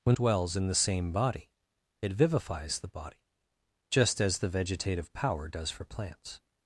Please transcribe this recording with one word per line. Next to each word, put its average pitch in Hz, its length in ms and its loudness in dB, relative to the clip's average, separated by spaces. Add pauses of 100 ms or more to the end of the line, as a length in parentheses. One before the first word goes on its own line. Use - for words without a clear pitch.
When 123 140 6
dwells 101 440 4
in 95 120 2
the 92 60 0
same 90 380 0
body, 117 380 -2 (500)
it 95 140 -2
vivifies 101 680 0
the 104 80 -10
body, - 300 -12 (720)
just 120 320 4
as 98 160 2
the 101 100 -2
vegetative 92 640 -2
power 78 380 -4
does 80 200 -6
for - 140 -12
plants. - 560 -10 (260)